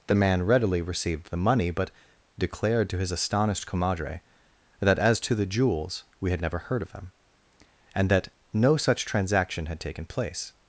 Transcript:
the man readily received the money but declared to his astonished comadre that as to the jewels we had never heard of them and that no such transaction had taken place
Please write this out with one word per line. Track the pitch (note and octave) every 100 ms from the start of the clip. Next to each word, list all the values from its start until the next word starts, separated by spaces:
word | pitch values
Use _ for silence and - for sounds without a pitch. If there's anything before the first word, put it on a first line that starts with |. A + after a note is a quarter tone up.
| -
the |
man | G#2 G2 F#2
readily | F2+ B2+ G#2+ F2+
received | E2+ F2 - D#2 -
the | F2
money | G2 B2+ F2
but | E2+ F#2+ _ _ _ _ -
declared | F2+ - G#2+ A#2 G2
to | F2+
his | F#2
astonished | F2+ - G#2 G#2+ G2 -
comadre | F#2 F2+ F2 D2 E2 _ _ _ _ _ _
that | G2 F#2+
as | A2 A2+
to | -
the | G#2+
jewels | G2 G2+ C3 D#2+ E2+ - - _
we | F#2
had | F2+
never | E2 E2+
heard | - B2+
of | F2
them | - F#2 _ _ _ _ _ _ _ _
and | - F#2+
that | F#2+ - _ _
no | A2 B2 D#3
such | - A#2+
transaction | - G#2+ F#2+ G2+ F2+ - D#2+
had | D#2+
taken | D#2 - E2
place | - G#2+ - - _